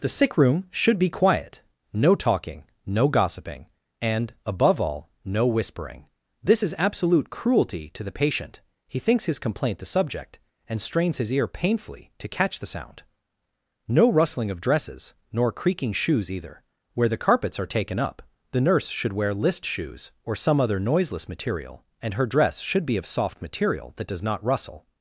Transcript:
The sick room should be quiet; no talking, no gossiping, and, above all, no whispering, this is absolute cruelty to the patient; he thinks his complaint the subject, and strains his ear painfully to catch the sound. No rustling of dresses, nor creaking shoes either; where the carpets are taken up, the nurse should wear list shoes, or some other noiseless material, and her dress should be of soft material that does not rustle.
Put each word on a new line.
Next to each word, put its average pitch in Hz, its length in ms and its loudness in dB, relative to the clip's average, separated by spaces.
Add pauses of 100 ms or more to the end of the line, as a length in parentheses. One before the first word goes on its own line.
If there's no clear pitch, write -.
The - 180 0
sick 269 160 2
room 151 360 4
should - 260 2
be 175 140 2
quiet; 143 500 0 (320)
no 139 220 6
talking, 85 480 -2 (240)
no 107 200 2
gossiping, 90 600 0 (320)
and, 113 340 -2 (120)
above 127 340 2
all, 78 300 -4 (160)
no 107 200 0
whispering, 85 600 -2 (360)
this 220 220 4
is 165 160 0
absolute 175 540 2
cruelty 123 640 0
to - 80 -10
the 101 80 -6
patient; - 500 -4 (260)
he - 120 -6
thinks 233 260 2
his 151 140 0
complaint 110 400 -2
the - 80 -6
subject, 147 500 -2 (300)
and 113 120 -4
strains 170 380 0
his 113 160 -2
ear 135 140 2
painfully - 720 -4
to - 80 -10
catch - 320 -2
the - 120 -4
sound. 65 300 -10 (840)
No 170 240 6
rustling 151 400 2
of 90 100 -6
dresses, - 540 -2 (160)
nor 117 200 2
creaking 156 420 -2
shoes 107 360 0
either; 87 320 -8 (320)
where 120 160 2
the 110 80 0
carpets - 420 2
are 98 60 -2
taken 98 320 -2
up, - 240 -4 (300)
the 127 100 2
nurse 160 280 2
should - 240 -4
wear 101 200 0
list 117 320 0
shoes, - 460 -6 (120)
or 110 120 -4
some 147 260 2
other 104 180 2
noiseless 120 480 0
material, 80 560 -6 (200)
and 110 100 -4
her 120 140 0
dress 123 320 2
should - 260 -2
be 123 120 0
of 92 100 -4
soft - 340 -2
material 87 540 -4
that 110 140 -8
does 85 120 -4
not 107 220 -4
rustle. - 420 -2 (160)